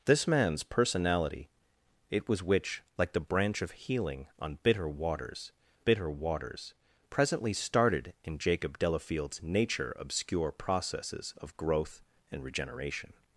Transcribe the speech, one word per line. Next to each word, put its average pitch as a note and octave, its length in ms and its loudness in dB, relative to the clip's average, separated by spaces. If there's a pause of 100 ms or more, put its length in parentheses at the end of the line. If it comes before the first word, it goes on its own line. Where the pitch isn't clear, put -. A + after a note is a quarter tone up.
This D3 220 6
man's A2+ 360 2
personality F2 840 0 (600)
it - 180 -2
was G2 160 0
which, F2+ 400 0 (140)
like F2+ 160 0
the F2 80 2
branch G2 400 0
of F2 100 -6
healing D2+ 560 -4 (100)
on D2+ 260 -8
bitter G2+ 240 4
waters D2+ 640 -4 (340)
bitter G#2 240 4
waters, D2+ 640 -4 (360)
presently C#3 440 2
started F#2+ 600 2 (100)
in D#2+ 160 -6
Jacob E2+ 380 0
Delafield's D#2+ 680 -2
nature E2+ 560 0
obscure D#2+ 520 -2
processes - 920 -4
of - 160 -12
growth D#2 460 0 (280)
and C#2+ 120 -6
regeneration. - 720 -6 (220)